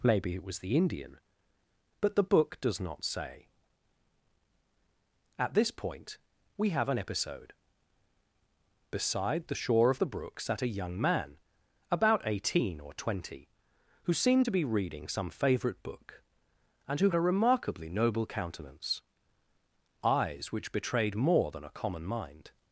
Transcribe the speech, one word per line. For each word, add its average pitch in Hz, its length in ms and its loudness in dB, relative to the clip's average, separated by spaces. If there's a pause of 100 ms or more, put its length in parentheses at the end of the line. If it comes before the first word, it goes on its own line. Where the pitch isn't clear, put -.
Maybe 101 300 4
it 90 100 -6
was 95 160 -8
the 95 160 -2
Indian; 87 420 0 (800)
but 202 160 0
the 202 80 6
book 175 360 4
does 113 200 0
not 85 260 -6
say. 67 440 -8 (1900)
At 127 160 -2
this 220 180 2
point - 460 -8 (400)
we 208 140 0
have 131 180 0
an 117 80 2
episode: 76 560 -6 (1400)
Beside 107 580 -2
the - 140 -6
shore 117 300 6
of 135 80 -2
the 143 120 0
brook 78 280 -8
sat - 240 -2
a 117 140 -2
young 90 220 -4
man, 110 380 0 (540)
about 214 360 2
eighteen 104 520 0
or 73 160 -14
twenty, 87 520 -6 (580)
who 175 80 2
seemed 254 340 4
to 202 80 0
be 139 240 2
reading 87 320 -2
some 92 220 -4
favorite 127 520 2
book, - 400 -12 (640)
and 147 140 -2
who 196 120 4
a 170 140 2
remarkably 190 640 2
noble 110 360 2
countenance - 760 -6 (1040)
eyes 113 480 0
which 110 200 -6
betrayed 107 440 0
more 123 340 2
than 73 140 -10
a 73 40 -10
common 87 360 -4
mind. 85 480 -8 (180)